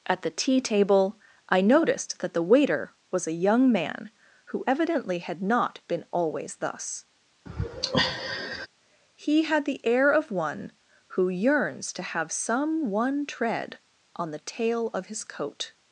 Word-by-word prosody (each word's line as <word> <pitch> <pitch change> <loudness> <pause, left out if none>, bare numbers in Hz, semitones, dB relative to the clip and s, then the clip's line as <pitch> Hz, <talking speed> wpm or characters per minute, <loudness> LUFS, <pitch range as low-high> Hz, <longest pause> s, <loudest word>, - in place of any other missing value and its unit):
At 185 0 -1
the 165 - -2
tea 260 - +2
table 200 -3 +4 0.3
I 190 -2 +5
noticed 305 - +4
that 180 0 -5
the 170 - +1
waiter 255 +9 +4 0.2
was 185 -3 -1
a 165 +2 -4
young 235 +6 +6
man 210 +2 -2 0.4
who - - -6
evidently 270 - +1
had 175 +2 -8
not 235 +5 +1
been 170 -1 -3
always 165 -3 -3
thus. - - -6 2.1
He 305 +1 +2
had 310 -2 +1
the 280 -3 -5
air 255 +5 +5
of 305 +1 +2
one - - -4 0.4
who 185 -1 +1
yearns 250 +11 +1
to - - -7
have - - -4
some 290 +2 0
one 265 +8 0
tread 240 -6 -4 0.4
on 170 -2 -5
the 150 - -9
tail 230 +6 -2
of 185 - -6
his 215 +1 -7
coat. 460 -2 -7
230 Hz, 145 wpm, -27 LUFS, 185-285 Hz, 2.1 s, young